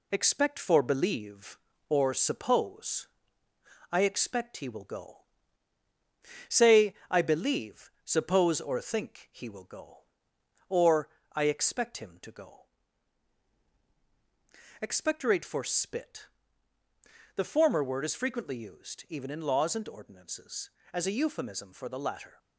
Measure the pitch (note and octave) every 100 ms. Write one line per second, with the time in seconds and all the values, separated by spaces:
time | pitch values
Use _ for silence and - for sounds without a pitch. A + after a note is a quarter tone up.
0 | _ G3+ - - C#4+ - - D#3+ B2 C3+
1 | F#3+ C#3+ G#2 G2+ - - _ _ _ C#3+
2 | C3+ B2+ - B2 - A#3+ G#2 - - -
3 | - _ _ _ _ _ _ - - F3
4 | G3 G3 - B3 A#3 - C3 G#2+ F#2+ G#2
5 | F2 - _ _ _ _ _ _ _ _
6 | _ _ - - - - A#3 A3 G#3 -
7 | - F3+ D3+ D#3 A#3+ - G#2+ - - _
8 | - D#3+ - F#3+ F3 D#3 D#3 B2+ - A3
9 | D#3 - - - A#2+ G2+ F#2 G2+ D2+ -
10 | _ _ _ _ _ _ _ F#3 E3+ D#3
11 | C#3+ _ _ - D3+ D3 - - A#3 -
12 | G2 F2 - - F2 D2 _ _ _ _
13 | _ _ _ _ _ _ _ _ _ _
14 | _ _ _ _ _ - - - A3 -
15 | D#4 D#4 B3+ F#3 - D3 B2 - - A#2
16 | - - - _ _ _ _ _ _ _
17 | _ - - - - D4 D#4+ F3 C3 C3
18 | D3 - C4 B3 D#3 B2 G#2+ D#2+ - -
19 | - D3+ C3 D3+ D3+ C3+ E3 A3 G#3+ G#2+
20 | G#2 F#2 F#2 - - - - _ _ F3
21 | F3 G#3+ D4+ - A#2+ G2 G2 F#2 B2 B2+
22 | C#3 G2 - - _